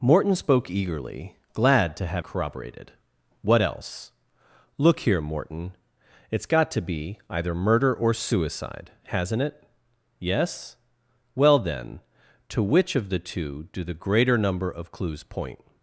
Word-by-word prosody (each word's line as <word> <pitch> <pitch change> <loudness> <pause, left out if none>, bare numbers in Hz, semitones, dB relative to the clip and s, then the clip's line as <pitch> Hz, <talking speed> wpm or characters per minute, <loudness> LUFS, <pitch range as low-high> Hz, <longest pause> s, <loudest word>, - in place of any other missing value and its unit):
Morton 185 +9 +6
spoke 135 - +2
eagerly, 85 -10 -5 0.2
glad 110 - +4
to 95 - -3
have 85 0 -4
corroborated. 60 - -8 0.5
"What - - +5
else? - - -5 0.6
Look 165 +3 +5
here, 95 -9 +2
Morton; 80 +4 -7 0.6
it's - - -2
got 160 -1 +3
to - - -1
be 85 +4 -6
either 85 0 -2
murder 115 +8 +3
or 115 0 +2
suicide, 115 - -3
hasn't 95 +7 -2
it? 145 +2 -4 0.5
Yes? 95 - -2 0.6
Well, 145 +1 +7
then, 75 - -6 0.5
to - - 0
which 180 - +3
of 110 -8 -1
the 90 -2 -1
two 80 -3 -8
do 90 - -6
the 85 0 -6
greater 115 +8 +3
number 95 -3 0
of 85 +1 -11
clues 80 -5 -6
point? - - -9
95 Hz, 140 wpm, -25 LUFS, 85-125 Hz, 0.6 s, Well